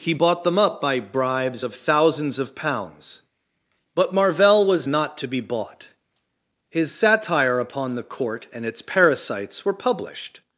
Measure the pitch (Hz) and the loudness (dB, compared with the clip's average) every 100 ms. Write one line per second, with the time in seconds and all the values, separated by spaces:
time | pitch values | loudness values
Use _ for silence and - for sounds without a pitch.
0 | - 151 165 175 175 180 202 - 143 131 | -2 2 2 2 0 2 0 0 -2 -2
1 | 101 131 127 131 131 120 123 - - 151 | -4 -2 -2 -2 -4 -4 -8 -6 0 4
2 | 160 151 147 131 127 - 156 123 90 73 | 4 2 -4 -4 -8 -6 -6 -6 -8 -14
3 | - - _ _ _ _ _ _ _ 175 | -18 -18 _ _ _ _ _ _ _ 0
4 | 185 185 196 165 202 208 196 175 135 151 | 0 2 2 6 6 6 4 2 0 -2
5 | 151 - 135 131 104 120 101 - - _ | -2 -6 -6 -6 -4 -6 -6 -12 -20 _
6 | _ _ _ _ _ _ _ 165 156 - | _ _ _ _ _ _ _ -2 0 2
7 | 214 214 214 160 131 123 120 139 131 123 | 4 2 0 0 2 0 -4 -6 -6 -6
8 | 117 - 123 113 - 120 113 - - 190 | -10 -6 -4 -4 -10 -10 -8 -8 -4 2
9 | 175 131 - 104 101 - 196 196 254 196 | 4 4 0 -2 -8 -6 -4 -2 -2 -2
10 | 98 73 - - _ | -6 -12 -16 -18 _